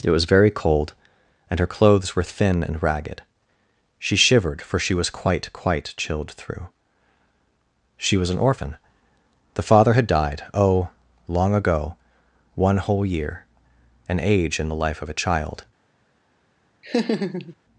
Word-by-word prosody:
It - - +2
was 80 +2 +3
very 95 +4 +6
cold, 75 -7 -1 0.6
and - - -3
her 90 - +1
clothes 100 -1 +3
were 90 - 0
thin 90 -1 0
and 80 0 -6
ragged. 75 -2 -3 0.8
She 105 - -1
shivered, 95 - +5
for - - -4
she 95 - 0
was 85 -1 -1
quite - - -3
quite - - -3
chilled 75 -2 -5
through. - - -13 1.3
She 100 - +1
was 90 -1 -1
an 90 - -3
orphan. 135 +2 -1 0.8
The - - -4
father 110 +2 +6
had 130 -1 +3
died, 75 -4 -1
oh! 95 -2 +2 0.4
long 90 +3 0
ago, 85 -6 -1 0.6
one 95 +1 +2
whole 100 +1 -1
year, 85 -1 -5 0.6
an 90 0 -1
age 90 -5 +1
in 80 0 -4
the 80 0 -6
life 80 -1 -3
of - - -10
a - - -7
child. - - -3
90 Hz, 140 wpm, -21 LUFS, 80-100 Hz, 1.3 s, very